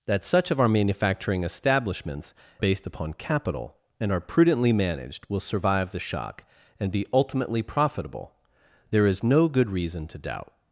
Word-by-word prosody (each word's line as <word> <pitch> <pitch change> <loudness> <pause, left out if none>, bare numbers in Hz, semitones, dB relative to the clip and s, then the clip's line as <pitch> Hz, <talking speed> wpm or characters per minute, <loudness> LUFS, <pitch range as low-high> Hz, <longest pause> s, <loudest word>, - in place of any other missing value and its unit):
That 100 -3 -1
such 180 0 +3
of - - 0
our 125 - +6
manufacturing 100 -3 +1
establishments 90 - -1 0.2
based 95 0 0
upon 80 -1 -7
capital 150 - -4 0.2
and 105 - -1
are 90 -2 +1
prudently 125 - +4
managed 85 - -2
will 100 -1 -2
survive 95 -2 0
the - - -5
shock - - -6 0.4
and 95 -2 -2
be 100 -1 -2
ultimately 130 -3 +1
profitable 145 +4 -3 0.6
there 105 -1 +5
is 100 -1 +1
no 145 +8 +5
good 130 -7 +2
reason 85 -3 -4
to - - -14
doubt. - - -9
100 Hz, 155 wpm, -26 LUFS, 95-130 Hz, 0.6 s, our